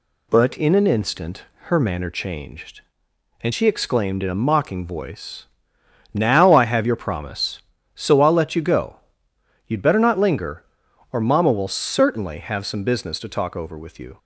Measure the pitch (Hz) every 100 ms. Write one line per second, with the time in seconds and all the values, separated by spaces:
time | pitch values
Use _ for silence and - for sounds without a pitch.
0 | _ _ _ 113 127 - 151 196 202 117
1 | 101 - 82 95 - _ - 170 110 90
2 | 90 - 98 80 - 78 - - _ _
3 | _ _ _ _ 120 - 220 - - 123
4 | 98 95 92 95 131 151 - 92 87 82
5 | 65 101 - - - _ _ _ _ _
6 | _ 202 123 139 190 151 113 117 110 117
7 | - 80 71 - - - _ _ _ -
8 | - 139 147 170 151 175 151 135 65 -
9 | _ _ _ _ _ _ _ 110 135 208
10 | 233 175 202 127 80 73 _ _ _ _
11 | _ 120 110 151 170 107 95 - - -
12 | 277 113 92 78 - 104 101 107 101 123
13 | 85 78 107 - 90 90 80 78 78 -
14 | 64 -